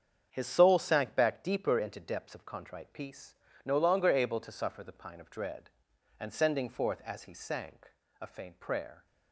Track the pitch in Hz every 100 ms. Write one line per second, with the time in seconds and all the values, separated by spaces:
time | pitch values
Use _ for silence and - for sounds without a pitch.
0 | _ _ _ - 123 - 185 180 - 151
1 | 120 - 113 - - 98 - 120 104 101
2 | 85 104 - 92 - 101 85 87 82 -
3 | 139 - - _ _ - 131 143 170 190
4 | 180 139 120 113 110 - 104 - 98 -
5 | 85 85 82 - 98 65 - _ _ _
6 | _ _ 107 - 156 143 123 - 120 95
7 | - 101 - 87 - 147 80 - - _
8 | _ _ 104 - 92 85 - 117 62 85
9 | _ _ _